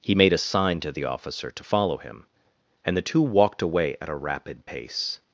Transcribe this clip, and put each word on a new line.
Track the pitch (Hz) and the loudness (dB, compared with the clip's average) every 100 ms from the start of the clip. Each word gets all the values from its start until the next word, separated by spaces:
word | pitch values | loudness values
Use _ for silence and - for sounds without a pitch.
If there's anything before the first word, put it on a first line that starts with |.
He | - | 2
made | 98 95 | 6 6
a | 85 | 4
sign | - 101 95 85 | 2 0 2 0
to | 80 | -4
the | 71 | -4
officer | 65 65 - - 67 | -6 -6 -8 -10 -10
to | - | -12
follow | - 104 98 69 | -2 0 0 -2
him, | 64 55 _ _ _ _ _ _ | -8 -18 _ _ _ _ _ _
and | - 90 | -2 -2
the | |
two | - 160 | 0 0
walked | 147 101 104 - | 4 4 4 2
away | 87 87 78 - | -2 0 0 -4
at | 80 | -8
a | 73 | -6
rapid | 71 71 73 62 | -6 -6 -8 -16
pace. | - 64 60 - - - _ | -12 -12 -10 -8 -8 -10 _